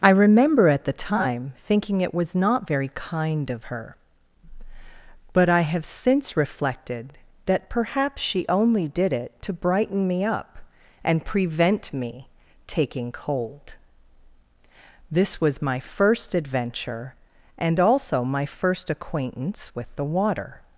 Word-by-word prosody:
I 195 - +11
remember 210 - +8
at 145 -2 +3
the 135 - -1
time 130 -10 -2
thinking 205 -2 +1
it 180 - -1
was 175 0 -2
not 195 +4 +2
very 135 -3 -1
kind 155 -4 -3
of 115 -2 -8
her; 115 -2 -10 1.4
but 180 -1 +6
I 175 0 +6
have 165 +1 -2
since 265 - +1
reflected 135 -3 -3 0.3
that 190 0 0
perhaps 275 +4 -1
she 185 -3 0
only 205 -1 +3
did 180 +6 0
it 120 - -4
to - - -5
brighten 190 +2 0
me 180 +1 0
up 220 +2 -3 0.4
and 165 -1 +1
prevent 180 -1 +1
me 125 -1 -7 0.4
taking 120 -1 -2
cold. 140 +1 -6 1.4
This 180 +3 +1
was 150 -3 +2
my 130 -3 -1
first 205 - +1
adventure, 130 -5 -4 0.4
and 165 0 0
also 220 - +3
my 140 +3 -1
first 185 +4 -2
acquaintance 145 - -5
with 120 -1 -9
the 145 - -3
water. 185 +8 -2
170 Hz, 135 wpm, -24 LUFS, 135-195 Hz, 1.4 s, I